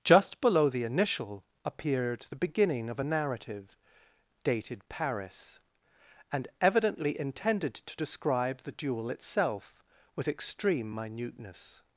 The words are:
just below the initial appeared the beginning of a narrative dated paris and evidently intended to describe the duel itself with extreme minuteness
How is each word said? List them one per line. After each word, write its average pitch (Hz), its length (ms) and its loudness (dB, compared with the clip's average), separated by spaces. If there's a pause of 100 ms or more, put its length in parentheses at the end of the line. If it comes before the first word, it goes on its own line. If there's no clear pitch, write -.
just - 380 8
below 165 280 6
the 123 140 -2
initial 117 600 -2 (200)
appeared 127 680 -2
the - 60 -8
beginning 156 540 0
of 120 100 -6
a 139 40 -2
narrative 131 760 -4 (680)
dated 117 440 -2
paris 113 720 -4 (720)
and 131 160 -4 (140)
evidently 190 580 2
intended 156 540 -2
to - 240 -12
describe 131 640 -2
the - 80 -8
duel 120 400 -4
itself 131 640 -2 (400)
with 147 140 -2
extreme 135 680 -2
minuteness 110 880 -10 (160)